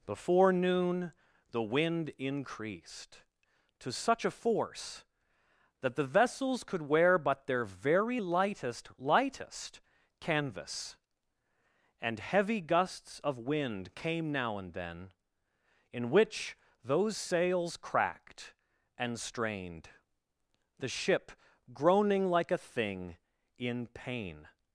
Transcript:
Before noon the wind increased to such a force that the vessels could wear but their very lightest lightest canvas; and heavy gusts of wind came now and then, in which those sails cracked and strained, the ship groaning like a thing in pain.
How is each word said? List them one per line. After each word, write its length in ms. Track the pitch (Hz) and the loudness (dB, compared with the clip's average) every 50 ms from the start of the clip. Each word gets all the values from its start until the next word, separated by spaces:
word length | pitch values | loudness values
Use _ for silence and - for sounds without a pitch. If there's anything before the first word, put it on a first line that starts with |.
| _ | _
Before 460 | - 104 - - - 180 180 190 190 | -8 -8 -6 0 2 6 8 8 8
noon 600 | 185 180 180 180 180 180 180 180 180 180 180 165 - _ _ _ _ _ _ _ | 6 4 2 2 2 2 2 0 0 -2 -4 -6 -10 _ _ _ _ _ _ _
the 100 | - 117 | -2 -2
wind 480 | 113 104 117 143 160 165 165 165 160 107 - | 0 2 2 2 2 2 0 -2 -2 -4 -6
increased 1040 | - 135 135 139 143 131 - - - 107 110 98 85 _ - - - - _ - - _ _ _ _ _ _ _ _ _ _ _ _ | -6 -4 -4 -4 -4 -6 -8 -10 -8 -8 -8 -8 -10 _ -18 -18 -18 -18 _ -20 -20 _ _ _ _ _ _ _ _ _ _ _ _
to 120 | - 131 | -10 -8
such 340 | 117 - - - 226 - - | -8 -2 2 2 2 2 0
a 60 | 190 | -4
force 760 | - - - 233 220 165 120 85 - - - - - - - _ _ _ _ _ _ _ _ _ _ _ _ _ _ _ | -4 0 0 0 2 2 0 -2 -4 -12 -12 -12 -14 -16 -18 _ _ _ _ _ _ _ _ _ _ _ _ _ _ _
that 140 | - 127 120 | -4 -2 -2
the 100 | - 143 | -2 -4
vessels 580 | 127 135 196 240 247 - - 269 262 262 226 - | 2 4 4 4 4 0 -4 -2 -2 -2 -4 -4
could 200 | - - 175 151 | -6 -6 -6 0
wear 340 | 131 147 160 170 180 180 | 2 4 6 6 6 6
but 300 | 180 139 143 135 - _ | 4 2 0 -2 0 _
their 180 | - 131 123 117 | -2 -2 -2 -2
very 560 | 101 95 92 104 139 160 190 214 233 247 | -4 -8 -4 0 2 4 4 2 0 -2
lightest 760 | 254 202 175 170 180 196 208 196 - - 123 117 - - - - - | -4 -2 0 0 0 0 0 -2 -6 -6 -6 -6 -8 -14 -18 -16 -8
lightest 840 | 123 139 160 214 269 269 - - 92 - - - - - - - _ _ _ _ _ _ _ _ | 0 2 4 4 4 0 -6 -10 -14 -12 -12 -14 -14 -14 -16 -20 _ _ _ _ _ _ _ _
canvas; 760 | - - 160 151 147 135 98 85 69 - - - - - - _ _ _ _ _ _ _ _ _ _ _ _ _ _ _ _ _ _ _ _ _ | -4 0 0 0 0 -2 -6 -10 -12 -10 -10 -10 -10 -12 -14 _ _ _ _ _ _ _ _ _ _ _ _ _ _ _ _ _ _ _ _ _
and 200 | - 117 113 104 | -4 -4 -4 -4
heavy 420 | - - - 196 202 196 233 214 | -4 2 2 2 2 2 -2 -4
gusts 600 | 165 143 170 170 185 180 - - _ - - - | 0 2 2 2 2 0 -4 -16 _ -18 -18 -4
of 180 | - 147 135 | -4 -4 -4
wind 580 | 120 113 131 151 151 143 123 107 95 92 92 _ | -4 -4 -2 -2 0 -2 -2 -4 -6 -8 -10 _
came 380 | - - 165 165 165 165 156 143 | -8 -6 -4 -4 -2 -4 -2 -2
now 240 | 139 123 117 107 | -2 -2 -2 -4
and 160 | 101 95 90 85 | -6 -8 -8 -8
then, 400 | 95 87 85 85 85 92 98 _ _ _ _ _ _ _ _ _ _ _ _ _ _ _ _ - | -8 -8 -8 -8 -12 -14 -16 _ _ _ _ _ _ _ _ _ _ _ _ _ _ _ _ -8
in 160 | 120 120 117 | -6 -4 4
which 480 | 135 202 220 220 - - - - - _ _ _ _ _ - | 6 6 6 6 0 -8 -8 -10 -12 _ _ _ _ _ -2
those 320 | 117 139 170 208 220 190 | 0 2 2 2 0 -2
sails 600 | - - - 180 170 175 180 185 180 170 170 - | -4 -4 0 2 2 2 2 2 0 0 -2 -6
cracked 760 | - - - - 123 104 90 82 - _ - - - - - _ _ _ _ _ _ _ _ _ | -10 -10 0 2 2 2 2 -2 -10 _ -20 -20 -20 -20 -20 _ _ _ _ _ _ _ _ _
and 200 | - 123 120 117 | -6 -4 -4 -4
strained, 720 | 110 - - - 127 113 110 104 98 92 87 85 80 - - - _ _ _ _ _ _ _ _ _ _ _ _ _ _ _ _ | -6 -8 -8 -4 -2 -2 -2 -2 -4 -8 -10 -10 -12 -14 -18 -20 _ _ _ _ _ _ _ _ _ _ _ _ _ _ _ _
the 120 | _ 139 120 | _ -8 -6
ship 420 | - - - - 180 - - - - _ _ _ _ _ _ - | -6 -2 2 2 2 2 0 -8 -20 _ _ _ _ _ _ -20
groaning 540 | 120 113 143 170 190 202 214 202 196 196 190 | -8 4 6 6 6 8 6 4 4 2 2
like 260 | 185 175 170 170 - | 4 2 2 2 2
a 60 | 180 | -2
thing 580 | 160 - - - 127 110 101 98 92 90 90 85 _ _ _ _ _ _ _ _ | -4 -4 -6 -2 0 0 0 -2 -4 -8 -10 -12 _ _ _ _ _ _ _ _
in 320 | _ 123 123 120 123 120 | _ -4 -4 -4 -4 -6
pain. 640 | 110 _ - - 131 123 120 104 90 78 76 76 - _ _ _ _ | -8 _ -12 -10 -8 -6 -6 -6 -8 -10 -12 -18 -20 _ _ _ _